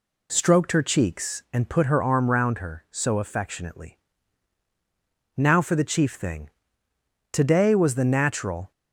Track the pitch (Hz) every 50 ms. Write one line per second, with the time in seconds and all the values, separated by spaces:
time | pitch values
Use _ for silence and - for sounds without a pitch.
0 | _ _ _ _ _ _ - - - 175 170 180 170 - - 165 143 - - 156
1 | 120 90 82 - - - - - _ _ - 123 120 - - 170 156 127 151 135
2 | 87 127 131 131 127 123 123 123 123 120 117 - 95 85 78 80 _ _ - -
3 | - 127 110 104 104 - - 107 98 - - - 90 82 - - 82 82 _ _
4 | _ _ _ _ _ _ _ _ _ _ _ _ _ _ _ _ _ _ _ _
5 | _ _ _ _ _ _ _ - 139 147 160 175 165 - 175 151 147 - - -
6 | 151 127 - - - 90 80 76 76 - _ _ _ _ _ _ _ _ _ _
7 | _ _ _ _ _ _ - - 143 135 160 175 202 214 220 196 175 147 120 131
8 | 127 127 131 135 143 147 - - - 101 85 85 92 - _ _ _ _